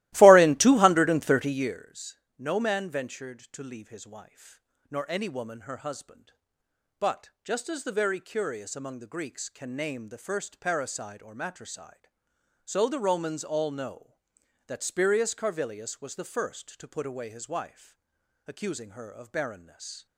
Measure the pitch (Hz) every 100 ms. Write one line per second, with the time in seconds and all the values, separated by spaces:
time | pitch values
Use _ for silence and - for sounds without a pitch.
0 | _ - 196 185 160 135 240 262 190 165
1 | 160 160 - 135 143 135 127 90 - -
2 | - - _ - 131 190 233 196 190 143
3 | 127 - 131 123 - - 135 120 107 107
4 | 107 107 92 _ - - _ _ _ 143
5 | 139 180 214 127 113 113 113 131 147 135
6 | - 92 _ _ _ _ _ _ _ _
7 | 190 - - _ - 240 - 311 262 202
8 | 208 190 - 220 185 110 101 139 135 127
9 | 113 165 143 - - - 131 131 156 131
10 | 107 117 - 202 - - 180 165 127 -
11 | 107 104 107 110 175 180 113 - 85 -
12 | _ _ _ _ _ _ - 190 240 285
13 | 196 180 160 156 - 156 156 139 131 90
14 | - _ _ _ _ _ _ 127 - -
15 | 190 214 226 - 220 160 127 104 113 -
16 | 135 - 175 240 156 - - - 143 160
17 | 139 127 117 117 113 160 92 - - _
18 | _ _ _ _ - - 202 139 107 104
19 | 110 98 120 165 135 98 82 - - -
20 | -